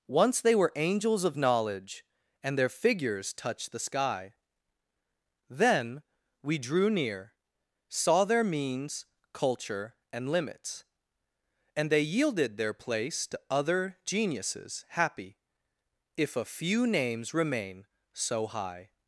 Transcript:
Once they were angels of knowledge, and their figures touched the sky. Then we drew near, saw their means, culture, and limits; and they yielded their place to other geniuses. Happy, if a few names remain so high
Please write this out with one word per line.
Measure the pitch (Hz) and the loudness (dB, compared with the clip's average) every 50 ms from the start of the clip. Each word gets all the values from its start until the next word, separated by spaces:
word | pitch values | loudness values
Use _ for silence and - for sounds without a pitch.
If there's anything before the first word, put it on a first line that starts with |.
| _ | _
Once | - 123 151 202 247 247 - | 2 4 6 6 6 4 4
they | - 226 233 | 4 6 6
were | 208 180 - - | 6 4 4 2
angels | 147 156 175 196 208 202 226 220 196 175 | 0 0 0 0 2 2 2 0 2 0
of | 180 139 | 0 0
knowledge, | 147 139 127 123 117 110 107 101 95 95 95 - - _ _ _ _ _ _ _ _ - | 4 4 4 4 4 2 0 -4 -6 -8 -12 -16 -16 _ _ _ _ _ _ _ _ -6
and | 139 143 | -2 2
their | 135 127 123 | 2 2 2
figures | - - - 240 247 180 139 117 104 98 98 - - | 0 2 2 2 2 4 0 -2 -2 -2 -6 -8 -10
touched | - - 123 110 - - - | -6 -6 -6 -6 -6 -10 -10
the | - 117 | -8 -8
sky. | - - - 135 139 131 110 92 95 95 _ _ _ _ _ _ _ _ _ _ _ _ _ _ _ _ _ _ _ _ _ _ _ _ | -8 -4 -2 -2 0 0 -2 -4 -8 -12 _ _ _ _ _ _ _ _ _ _ _ _ _ _ _ _ _ _ _ _ _ _ _ _
Then | 123 139 208 247 214 147 117 117 123 147 _ _ _ _ _ _ _ _ | 0 2 4 4 4 4 0 -4 -10 -12 _ _ _ _ _ _ _ _
we | - 143 160 | -4 -2 -2
drew | 156 120 120 151 180 190 214 | -2 -2 0 2 2 4 4
near, | 220 185 139 113 101 95 95 107 _ _ _ _ _ _ _ _ _ _ _ | 2 2 0 0 -2 -6 -10 -16 _ _ _ _ _ _ _ _ _ _ _
saw | _ - - - 175 160 180 202 | _ -4 0 2 4 4 4 4
their | 190 233 233 226 | 4 2 2 2
means, | 202 165 147 139 135 127 127 139 147 - - - _ _ _ _ _ | 2 0 0 -2 -2 -4 -4 -6 -8 -10 -12 -14 _ _ _ _ _
culture, | - - 147 131 123 - - - 107 98 101 113 _ _ _ _ | -4 0 0 0 0 0 -6 -6 -6 -6 -6 -10 _ _ _ _
and | - 120 127 135 | -8 -6 -4 0
limits; | 156 180 156 113 - - _ - - - - _ _ _ _ _ _ _ _ _ _ _ _ _ _ _ _ _ _ | 0 0 0 -2 -8 -12 _ -12 -12 -12 -16 _ _ _ _ _ _ _ _ _ _ _ _ _ _ _ _ _ _
and | 151 151 156 | -4 0 4
they | 151 151 | 4 4
yielded | 151 156 175 240 302 311 233 175 139 113 104 | 4 2 0 2 2 2 2 0 0 0 0
their | 107 110 107 104 | -4 -4 -4 -4
place | _ - - 117 110 110 147 - - - | _ -6 -4 -2 -2 -2 -4 -4 -6 -6
to | - - - _ _ | -6 -8 -12 _ _
other | 135 143 143 156 175 185 185 190 180 _ _ | 0 0 2 2 0 0 -2 -6 -10 _ _
geniuses. | - 180 208 226 190 143 104 95 - - - 98 98 - - - _ | -4 0 0 0 0 -2 -4 -4 -6 -8 -8 -10 -12 -12 -14 -14 _
Happy, | - 170 170 151 - - 95 92 - _ _ _ _ _ _ _ _ _ _ _ _ _ _ _ _ | 0 0 0 0 -2 -8 -14 -14 -18 _ _ _ _ _ _ _ _ _ _ _ _ _ _ _ _
if | - 151 - - | -2 0 0 0
a | 127 107 | -4 -4
few | - - - 156 175 208 233 247 | -4 -8 -6 -2 0 0 2 2
names | 240 214 160 127 120 117 113 117 - - | 2 2 0 0 0 -4 -6 -8 -4 -2
remain | 160 165 151 131 117 101 95 92 92 101 _ _ _ _ _ _ | -2 0 0 0 -2 -4 -6 -10 -16 -20 _ _ _ _ _ _
so | - - - 120 110 110 | -8 -4 -2 -2 -2 -2
high | 104 117 110 98 92 90 90 92 _ _ _ _ | -4 -4 -6 -6 -6 -8 -12 -16 _ _ _ _